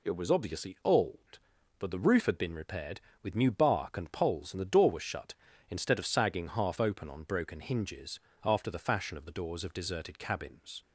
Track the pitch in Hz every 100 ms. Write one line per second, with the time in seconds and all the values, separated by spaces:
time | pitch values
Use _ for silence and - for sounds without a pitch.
0 | - 87 90 170 104 78 95 - - 160
1 | 85 - _ - _ _ _ _ 95 92
2 | 117 240 - 90 87 82 - 95 73 90
3 | _ _ 98 110 127 104 151 90 67 -
4 | 85 - 139 78 73 92 95 190 170 80
5 | - 67 - - _ _ _ 87 - 113
6 | - - 107 95 85 113 95 - 110 98
7 | 73 71 80 92 82 78 - 123 98 69
8 | 69 - _ _ 107 104 - 82 - 104
9 | - 76 76 87 82 85 87 92 87 85
10 | - - - 90 73 57 - - _